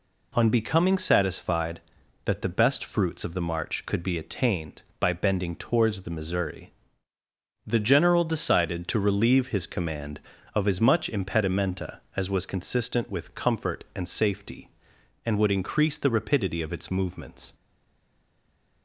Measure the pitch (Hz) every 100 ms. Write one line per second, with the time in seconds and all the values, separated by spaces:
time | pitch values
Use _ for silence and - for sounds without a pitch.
0 | _ _ _ - 113 113 - 160 180 190
1 | - 110 95 - - 85 82 85 _ _
2 | _ _ - 98 92 92 123 - - -
3 | 90 80 87 90 85 80 - - - 98
4 | 92 85 - - 123 90 78 - _ _
5 | 90 87 98 95 87 85 - 117 113 98
6 | 87 80 78 87 80 - - _ _ _
7 | _ _ _ _ _ _ - 110 107 143
8 | 175 175 165 160 - 95 85 85 87 110
9 | 101 98 117 131 123 101 - - 85 76
10 | 73 76 - - - 107 98 92 113 170
11 | - 101 95 113 98 95 98 95 87 -
12 | _ - 95 95 - 95 - 123 - 120
13 | - 95 - - - 113 92 82 - -
14 | 90 - 107 95 - - - _ _ _
15 | _ _ - 104 104 98 92 - 156 -
16 | 135 113 - 139 98 85 78 82 - 95
17 | 92 82 65 - - _ _ _ _ _
18 | _ _ _ _ _ _ _ _